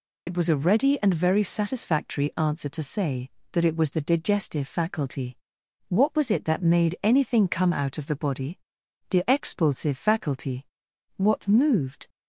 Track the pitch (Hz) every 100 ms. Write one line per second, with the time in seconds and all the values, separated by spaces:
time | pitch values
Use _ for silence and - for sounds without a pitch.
0 | _ _ - 175 170 147 160 214 277 285
1 | 202 165 180 202 196 - 208 254 - 156
2 | - - 143 - 156 156 143 - 147 -
3 | 175 127 127 - - 170 165 160 160 160
4 | 143 170 185 202 - 147 135 - 165 -
5 | 139 - 127 - _ _ _ _ _ 185
6 | 294 311 285 190 - 160 165 170 170 -
7 | 208 262 269 233 196 - 180 156 139 -
8 | 143 143 147 139 135 - _ _ _ _
9 | _ 185 - 277 - - 156 139 151 135
10 | - 220 - 135 135 127 _ _ _ _
11 | _ - 196 214 202 214 302 208 135 -
12 | - _